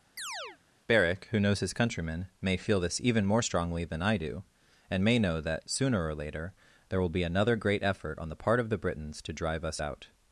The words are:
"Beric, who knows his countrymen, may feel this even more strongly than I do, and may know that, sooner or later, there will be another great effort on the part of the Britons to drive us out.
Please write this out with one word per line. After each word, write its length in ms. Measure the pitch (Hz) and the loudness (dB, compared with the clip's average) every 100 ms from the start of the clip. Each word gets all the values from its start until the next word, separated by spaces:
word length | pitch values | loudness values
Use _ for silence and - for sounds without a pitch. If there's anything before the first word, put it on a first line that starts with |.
| _ - 1077 784 508 359 _ _ - | _ -12 -10 -10 -12 -14 _ _ 4
"Beric, 420 | - 85 92 - | 6 6 0 -2
who 100 | 107 | 2
knows 200 | 101 101 | 2 2
his 120 | 95 | -2
countrymen, 540 | - 120 - 80 82 92 _ | 0 -2 -2 -4 -6 -8 _
may 160 | 95 92 | -2 -2
feel 200 | - 101 | 2 2
this 220 | 87 - | 2 0
even 240 | 123 113 | 0 2
more 160 | 98 113 | 2 2
strongly 460 | - 90 85 85 | 2 0 0 -4
than 180 | 82 80 | -4 -2
I 160 | 95 107 | 0 0
do, 260 | 80 82 - _ _ _ _ | -2 -8 -12 _ _ _ _
and 140 | 92 | 2
may 160 | 104 120 | 4 4
know 200 | 98 80 | 4 2
that, 300 | 80 80 - | -2 -4 -4
sooner 340 | - 135 110 | -2 0 2
or 120 | 80 76 | 0 -4
later, 380 | 76 78 85 - - - _ | -6 -6 -8 -12 -20 -20 _
there 100 | 95 | 0
will 120 | 90 | 2
be 120 | 85 | 2
another 320 | 85 90 104 | 2 2 2
great 280 | 113 104 101 | 2 2 2
effort 360 | 98 95 78 78 | 0 -2 -6 -8
on 120 | 82 | -8
the 100 | 80 | -2
part 180 | - 120 | 2 2
of 120 | 113 | 0
the 80 | 104 | -2
Britons 420 | 92 73 76 78 | -2 -4 -8 -10
to 100 | - | -10
drive 300 | 80 80 80 | -4 -4 -2
us 200 | 80 78 | -4 -4
out. 260 | 76 65 - _ _ | -6 -6 -16 _ _